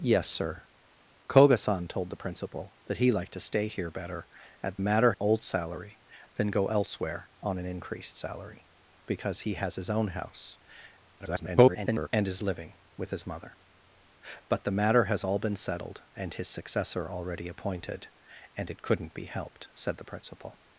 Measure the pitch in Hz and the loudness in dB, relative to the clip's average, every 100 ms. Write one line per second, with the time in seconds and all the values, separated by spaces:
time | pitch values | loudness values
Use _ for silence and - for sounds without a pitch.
0 | 135 101 - - 80 78 - _ _ _ | 4 4 4 0 -2 -4 -14 _ _ _
1 | _ _ - 135 143 123 - 92 87 104 | _ _ 6 10 10 8 4 0 -2 -4
2 | 92 - 95 90 95 76 - _ - 95 | -4 -6 -6 -6 -6 -8 -10 _ -6 2
3 | 123 104 87 - - 110 104 - 85 92 | 4 2 -2 -2 0 0 -2 -4 -6 -6
4 | 87 87 - - - - - 98 101 107 | -8 -8 -10 -20 -20 -8 -6 -2 2 6
5 | 120 113 104 110 - 90 85 87 98 - | 6 6 2 4 2 0 -2 -8 -10 -16
6 | - - - - 104 101 98 107 101 - | -20 -20 -12 -2 0 2 2 2 0 -2
7 | 80 80 - _ 104 95 90 90 - - | -4 -4 -12 _ -4 -2 -4 -6 -8 -6
8 | - - - - 98 - _ _ _ _ | -4 -6 -6 -8 -12 -16 _ _ _ _
9 | - 101 104 90 107 85 92 - 92 110 | -6 -2 -2 -2 -2 -2 -4 -4 -2 0
10 | 107 87 - - - - - - - - | 0 -4 -8 -6 -6 -8 -16 -20 -20 -20
11 | - _ 82 85 82 92 131 117 101 110 | -20 _ -6 -4 2 8 8 6 -2 -2
12 | 76 110 98 92 101 87 85 - _ - | 0 0 0 0 -2 -2 -8 -16 _ -10
13 | 92 92 - 82 - - _ _ _ _ | -6 -4 -6 -10 -12 -20 _ _ _ _
14 | _ _ - - _ 107 - 98 107 120 | _ _ -18 -18 _ -2 0 2 6 6
15 | 98 104 92 101 107 101 - 90 85 - | 4 0 0 0 0 -2 -2 -4 -6 -12
16 | - - 90 - 90 - - 110 92 92 | -16 -10 -8 -4 -2 -2 -2 0 0 -2
17 | 82 92 90 87 87 85 98 92 - 92 | -4 -6 -6 -6 -8 -6 -4 -4 -6 -8
18 | - _ - - - - 92 87 - 101 | -12 _ -20 -20 -12 -8 -8 -8 0 0
19 | 80 - - - - - - - - 80 | 0 -10 -8 -8 -8 -12 -12 -4 -4 -6
20 | - 90 - - 101 - _ | -10 -10 -10 -12 -16 -18 _